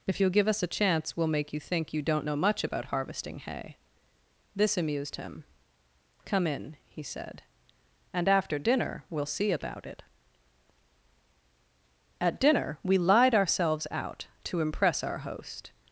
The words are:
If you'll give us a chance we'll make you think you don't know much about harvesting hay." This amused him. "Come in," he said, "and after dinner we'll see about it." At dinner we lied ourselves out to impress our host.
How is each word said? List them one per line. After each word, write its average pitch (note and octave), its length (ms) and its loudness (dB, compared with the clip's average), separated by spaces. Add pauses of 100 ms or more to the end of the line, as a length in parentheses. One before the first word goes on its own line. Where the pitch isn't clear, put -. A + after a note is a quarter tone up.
If - 140 0
you'll F#3+ 100 6
give G3 180 4
us G#3+ 160 2
a F3 40 0
chance F3 480 0
we'll E3 120 2
make D3+ 260 0
you D3+ 60 -4
think E3 340 -4
you D3+ 80 0
don't D#3 240 0
know D3 100 -2
much F#3 280 0
about B2 220 -4
harvesting - 540 -6
hay." - 380 -10 (800)
This G#3 220 2
amused D3 400 -2
him. F#2 280 -10 (800)
"Come F#3 220 0
in," C#3+ 300 -6 (120)
he - 140 -10
said, - 400 -10 (720)
"and F3 160 0
after F#3+ 300 2
dinner D3+ 500 0
we'll D3 160 -2
see G#3 260 -2
about C3 340 -4
it." - 180 -12 (2250)
At B3+ 180 0
dinner D3+ 440 2
we F#3 140 4
lied A3+ 380 6
ourselves E3+ 560 2
out A2+ 360 -8 (180)
to E3+ 160 -2
impress D#3 420 2
our C3+ 160 -4
host. - 520 -10 (200)